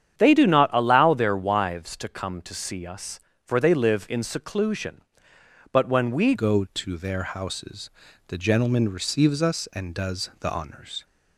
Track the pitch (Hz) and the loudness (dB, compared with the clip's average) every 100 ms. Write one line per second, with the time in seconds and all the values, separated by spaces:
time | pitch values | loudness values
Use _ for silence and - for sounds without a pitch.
0 | _ _ 262 302 247 151 143 120 120 127 | _ _ 6 6 6 6 4 2 4 6
1 | 160 135 113 101 95 104 95 87 78 - | 6 4 0 0 0 0 0 -6 -12 -12
2 | 107 - 95 90 - 95 - 95 87 95 | -12 -10 -10 -10 -12 -12 -10 -10 -12 -14
3 | - - _ _ _ 123 156 160 117 107 | -14 -16 _ _ _ 0 2 4 2 0
4 | - 120 113 151 - 208 214 214 - - | -2 -6 -4 -8 -6 -2 -2 -4 -8 -14
5 | _ _ _ _ _ _ _ 131 127 127 | _ _ _ _ _ _ _ 0 2 0
6 | 120 127 247 269 107 104 95 - - 85 | 0 0 0 0 2 2 0 -8 -8 -8
7 | 95 95 90 95 92 - - 101 - _ | -6 -6 -6 -8 -10 -10 -14 -18 -18 _
8 | - _ _ 92 95 110 123 123 110 92 | -20 _ _ -4 0 2 2 0 0 -2
9 | - - 147 143 165 - - 101 90 85 | -6 2 2 2 -4 -4 -10 -10 -8 -6
10 | 95 92 - _ - 85 73 - - - | -6 -6 -10 _ -6 -6 -10 -18 -14 -16
11 | _ _ _ | _ _ _